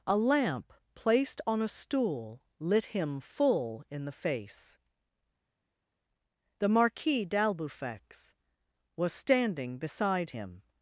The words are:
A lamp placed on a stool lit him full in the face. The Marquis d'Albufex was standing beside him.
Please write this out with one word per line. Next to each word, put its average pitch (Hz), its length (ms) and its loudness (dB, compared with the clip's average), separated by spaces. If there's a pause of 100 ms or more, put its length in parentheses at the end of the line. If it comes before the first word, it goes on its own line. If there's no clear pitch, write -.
A 202 100 4
lamp 226 560 2 (220)
placed - 500 2
on 220 160 2
a 220 60 0
stool 139 760 -2 (160)
lit 196 280 2
him 147 340 -2
full 135 720 0
in 143 140 -6
the 143 60 -6
face. - 680 -6 (1800)
The 202 80 2
Marquis 233 560 2
d'Albufex 165 1080 -4 (640)
was 170 160 0
standing 165 640 0
beside 180 540 -2
him. 98 340 -10 (180)